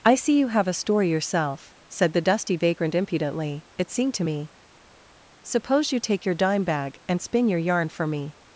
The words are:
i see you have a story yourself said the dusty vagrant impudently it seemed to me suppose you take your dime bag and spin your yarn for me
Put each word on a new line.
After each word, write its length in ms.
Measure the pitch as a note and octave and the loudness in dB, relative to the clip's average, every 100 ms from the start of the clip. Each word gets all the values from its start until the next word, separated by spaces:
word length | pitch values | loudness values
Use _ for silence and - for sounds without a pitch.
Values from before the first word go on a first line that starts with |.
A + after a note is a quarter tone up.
i 120 | A3 | 4
see 240 | B3+ - D4 | 4 4 2
you 80 | C4 | 2
have 200 | A3 F#3 | 0 0
a 60 | |
story 360 | F3 - G#3 F#3 | -2 0 2 2
yourself 640 | D#3+ - F3 D3 C3+ - - - | 0 0 -2 -2 -6 -14 -20 -20
said 260 | - E3+ | 0 0
the 80 | E3+ | 2
dusty 360 | E3 G#3+ - E3+ | 2 0 0 0
vagrant 380 | E3+ E3+ E3 | 0 0 0
impudently 720 | F3 G3 D#3+ D3 D#3+ D3+ C#3+ - - | 0 -2 -2 -2 -4 -6 -8 -10 -6
it 120 | F#3 | -4
seemed 240 | - C4+ - | -2 -2 -2
to 80 | |
me 300 | E3 D3+ D3+ - - - - - - - - - | -2 -4 -8 -14 -20 -20 -20 -20 -20 -20 -20 -20
suppose 480 | - A#3 - C#4+ D4+ | -4 -4 2 0 2
you 80 | B3 | -2
take 260 | - G3+ | 0 -2
your 100 | F#3+ | 0
dime 300 | F3 F#3+ G3+ | 0 2 2
bag 340 | F3 D3+ C#3 - - | 0 -2 -4 -8 -4
and 140 | F3 | -4
spin 260 | - A#3 A#3+ | 0 0 2
your 100 | F3 | 2
yarn 300 | E3 F3 D#3+ | 2 0 -2
for 180 | - D#3 | -4 -4
me 300 | D3 C#3+ - - | -4 -6 -12 -20